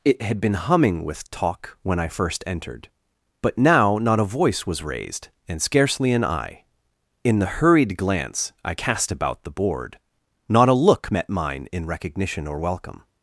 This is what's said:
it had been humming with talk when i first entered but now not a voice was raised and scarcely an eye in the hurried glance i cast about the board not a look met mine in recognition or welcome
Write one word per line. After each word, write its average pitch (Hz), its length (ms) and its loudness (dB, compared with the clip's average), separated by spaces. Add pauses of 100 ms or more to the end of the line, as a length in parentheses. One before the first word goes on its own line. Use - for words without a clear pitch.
it 131 200 2
had 107 180 -2
been 104 140 2
humming 101 480 2
with 76 260 -10
talk - 540 -6
when 90 160 0
i 85 80 -2
first - 400 -4
entered 80 420 -10 (540)
but - 140 -2
now 117 420 4
not 110 200 2
a 107 40 2
voice 120 420 -2
was 85 160 -4
raised 62 480 -10 (180)
and 82 140 -6
scarcely 139 500 2
an 117 140 2
eye 65 380 -6 (600)
in 117 140 2
the 98 80 2
hurried 143 520 2
glance 90 540 -4 (120)
i 87 120 -6
cast - 380 -4
about 67 340 -4
the 82 60 -10
board 78 480 -4 (520)
not 117 180 8
a 131 60 6
look 143 400 4
met 92 180 -2
mine 73 420 -6
in 87 140 -6
recognition 82 600 -6
or 73 100 -6
welcome 87 460 -6 (180)